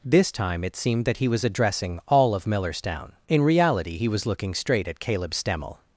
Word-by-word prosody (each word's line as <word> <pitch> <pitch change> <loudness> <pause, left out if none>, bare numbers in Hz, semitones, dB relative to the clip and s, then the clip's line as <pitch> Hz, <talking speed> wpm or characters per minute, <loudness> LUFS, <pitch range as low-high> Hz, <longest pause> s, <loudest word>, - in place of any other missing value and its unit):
This 170 +8 +5
time 90 -1 -4
it 95 0 -5
seemed 120 -1 -1
that 120 - 0
he 130 - 0
was 115 0 0
addressing 95 -6 -1
all 135 -5 +6
of 95 -3 -4
Millerstown. 95 -7 -4 0.2
In 155 -2 +4
reality 155 - +3
he 115 - -1
was 105 -1 -2
looking 100 -3 -4
straight - - 0
at - - -9
Caleb - - -3
Stemmel. - - -4
115 Hz, 200 wpm, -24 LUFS, 95-130 Hz, 0.2 s, all